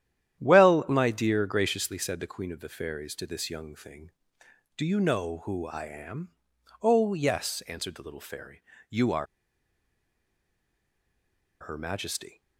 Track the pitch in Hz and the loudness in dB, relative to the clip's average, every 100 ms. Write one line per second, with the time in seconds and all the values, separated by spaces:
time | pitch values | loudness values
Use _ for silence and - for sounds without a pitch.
0 | _ _ _ _ 123 185 185 165 - 135 | _ _ _ _ 8 10 10 8 4 4
1 | 123 110 110 107 98 104 98 98 - 95 | 4 2 2 2 2 2 0 -2 -6 -6
2 | - 90 85 - 92 78 78 - 82 76 | -6 -6 -8 -8 -8 -8 -12 -8 -6 -6
3 | 73 - 82 82 - 82 78 73 - 73 | -10 -10 -8 -8 -6 -8 -10 -16 -18 -18
4 | 82 _ _ _ - _ _ - 160 208 | -20 _ _ _ -20 _ _ -6 -2 2
5 | 180 110 85 82 - 92 80 78 78 73 | 2 2 -2 -6 -6 -6 -6 -8 -10 -12
6 | 73 127 180 _ _ _ _ _ 220 226 | -12 -12 -12 _ _ _ _ _ 2 4
7 | 220 185 143 85 - - - 85 92 80 | 2 2 0 0 -4 -8 -10 -8 -8 -8
8 | 71 71 - - 69 71 _ - _ 107 | -14 -14 -14 -14 -14 -20 _ -20 _ 0
9 | 123 80 69 _ _ _ _ _ _ _ | 2 0 -4 _ _ _ _ _ _ _
10 | _ _ _ _ _ _ _ _ _ _ | _ _ _ _ _ _ _ _ _ _
11 | _ _ _ _ _ _ - 76 80 98 | _ _ _ _ _ _ -10 -8 -6 -6
12 | - - - _ _ | -6 -8 -10 _ _